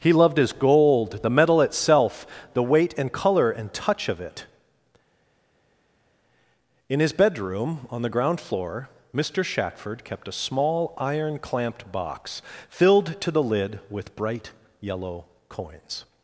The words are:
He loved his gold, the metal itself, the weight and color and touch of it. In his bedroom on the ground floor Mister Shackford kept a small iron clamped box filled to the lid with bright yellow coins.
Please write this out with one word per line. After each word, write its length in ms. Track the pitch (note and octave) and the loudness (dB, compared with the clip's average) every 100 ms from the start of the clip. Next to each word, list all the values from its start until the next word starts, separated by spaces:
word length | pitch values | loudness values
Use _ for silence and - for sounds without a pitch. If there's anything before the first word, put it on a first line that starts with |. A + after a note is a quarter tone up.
He 120 | E3 | 4
loved 240 | E3+ E3+ D3 | 6 6 6
his 140 | B2 | 0
gold, 680 | - C3+ D3 D3+ B2+ G#2 G#2 | 2 4 6 6 4 0 -4
the 80 | A#2 | 0
metal 320 | B2+ E3 E3 | 4 4 4
itself, 640 | C3+ - - D3 A#2 - - - - | 2 0 4 4 4 -2 -18 -20 -4
the 80 | B2 | -2
weight 320 | B2 D3+ E3+ - | 2 2 2 -2
and 160 | C3+ | -6
color 380 | - G3 F#3 A#2+ | 0 2 4 2
and 200 | A2 G#2+ | 0 -10
touch 380 | - - G#2 - | -4 -2 -2 -4
of 100 | E2+ | -6
it. 280 | F2 - - _ _ _ _ _ _ _ _ _ _ _ _ _ _ _ _ _ _ _ _ _ _ _ _ | -8 -14 -20 _ _ _ _ _ _ _ _ _ _ _ _ _ _ _ _ _ _ _ _ _ _ _ _
In 120 | C3+ | 0
his 140 | D#3 | 0
bedroom 760 | D#3 G#3 D3+ F#2+ F#2+ C3 D#3+ B2+ | 4 2 2 -6 -4 -4 -6 -8
on 140 | A#2+ | -6
the 80 | A#2 | -2
ground 280 | A2+ C#3 E3+ | 0 0 -4
floor 500 | - G2 F2+ G#2+ C#3 _ _ | -4 -4 -4 -8 -12 _ _
Mister 320 | B2+ D3+ - | -6 -4 -4
Shackford 600 | F#3 - F#2 - G#2 A2 | -2 -2 -4 -6 -12 -12
kept 240 | - G#2 - | -10 -12 -10
a 140 | - | -10
small 520 | - C3 D3 E3 E3+ - | -6 -2 -2 -2 -4 -4
iron 400 | C3+ D3+ D#3 D3 | -4 -4 -4 -8
clamped 520 | - B2 A#2+ - F#2+ | -6 -4 -4 -8 -10
box 520 | F#2+ E2+ C#2 - - - - - | -8 -8 -10 -14 -16 -16 -20 -20
filled 500 | - F3+ G3+ E3 D#3 | 2 6 6 2 -6
to 100 | - | -2
the 100 | D#3 | -2
lid 380 | B2+ G#2 G2 G#2+ - | 0 0 -2 -8 -10
with 260 | G2+ - | -10 -10
bright 360 | - G#2+ A#2 - - _ _ | -8 -6 -6 -12 -20 _ _
yellow 440 | G2+ F#2 F#2 F2 - _ _ | -10 -8 -8 -10 -16 _ _
coins. 560 | - E2+ D#2 _ - - _ | -12 -12 -16 _ -16 -16 _